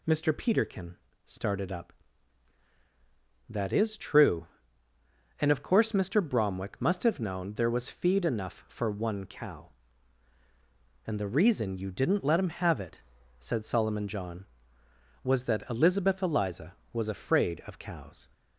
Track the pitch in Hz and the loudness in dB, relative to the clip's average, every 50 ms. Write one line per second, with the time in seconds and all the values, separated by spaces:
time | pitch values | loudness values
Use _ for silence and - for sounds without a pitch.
0 | _ 160 160 - - 165 156 - - 240 202 143 110 - - - 87 87 87 _ | _ 0 0 2 2 0 0 2 0 2 2 2 2 0 -4 -10 -8 -8 -12 _
1 | _ _ _ _ _ - - - - 107 101 95 98 90 95 87 85 - - _ | _ _ _ _ _ -12 -8 -2 -2 -2 0 0 -2 -4 -6 -8 -8 -12 -20 _
2 | _ _ _ _ _ _ _ _ _ _ _ _ _ _ _ _ _ _ _ _ | _ _ _ _ _ _ _ _ _ _ _ _ _ _ _ _ _ _ _ _
3 | _ _ _ _ _ _ _ _ _ - 107 104 98 95 110 156 220 214 - - | _ _ _ _ _ _ _ _ _ -8 -4 -4 -2 0 2 0 0 0 -2 -10
4 | - - - 147 147 113 87 82 80 - _ _ _ _ _ _ _ _ _ _ | -10 4 6 8 8 8 4 0 -6 -12 _ _ _ _ _ _ _ _ _ _
5 | _ _ _ _ _ _ _ - 147 143 147 - - - 185 208 220 - - 190 | _ _ _ _ _ _ _ -2 2 2 2 0 0 2 4 4 4 4 0 0
6 | 185 - - 214 175 139 127 120 107 101 92 92 95 98 - - 123 143 185 - | -2 2 0 0 0 2 2 2 2 2 0 -2 -6 -8 -6 -2 0 0 0 2
7 | - 233 190 - 117 98 92 92 90 98 107 117 117 117 117 123 120 - - _ | 0 0 0 0 -4 -4 -4 -4 -6 -6 -2 0 0 0 0 0 -4 -4 -10 _
8 | - 175 190 196 175 160 127 104 95 92 - - - _ - - 123 110 104 101 | 0 2 2 2 0 0 -2 -2 -4 -6 -8 -12 -20 _ -6 -2 -2 -2 0 0
9 | 110 113 104 101 95 - - - 120 101 85 73 76 - - _ _ _ _ _ | -2 -2 -2 -4 -6 -8 -10 -10 -10 -10 -10 -12 -16 -20 -20 _ _ _ _ _
10 | _ _ _ _ _ _ _ _ _ _ _ _ _ _ _ _ _ _ _ _ | _ _ _ _ _ _ _ _ _ _ _ _ _ _ _ _ _ _ _ _
11 | _ - 107 101 104 98 107 147 196 240 208 131 110 95 95 92 95 98 95 120 | _ -4 -2 -2 -2 0 2 4 4 4 4 2 -2 -2 -2 -4 -6 -6 -2 -2
12 | 131 156 196 202 - 139 156 180 190 170 - - 180 175 156 110 95 82 - - | 0 0 0 0 2 2 2 2 0 -2 -2 0 0 0 0 0 -4 -10 -10 -20
13 | - _ - _ - - - - - - 123 113 107 - - 117 110 110 107 104 | -20 _ -20 _ -20 -20 -18 -14 -4 -2 -2 -2 -2 0 0 2 2 2 0 -2
14 | 104 101 - 101 90 90 87 92 98 _ _ _ _ _ _ _ _ _ _ _ | -4 -4 -4 -6 -6 -6 -8 -10 -14 _ _ _ _ _ _ _ _ _ _ _
15 | _ _ _ _ - 127 131 127 127 - 110 107 - - 117 117 147 180 180 196 | _ _ _ _ 0 0 0 2 2 0 -2 -2 0 -4 0 4 4 4 4 4
16 | 175 196 185 - 190 175 156 120 98 95 87 - 82 87 - _ _ _ - 117 | 0 0 0 0 -2 0 0 0 0 0 -4 -6 -12 -14 -16 _ _ _ -4 -2
17 | 110 107 101 - - - 160 151 113 87 85 - - - - - - - 90 78 | -2 -2 -4 -6 -2 0 2 2 2 2 -2 -6 -10 -14 -14 -12 -12 -10 -10 -10
18 | 71 76 - - - _ _ _ _ _ _ | -12 -14 -16 -18 -20 _ _ _ _ _ _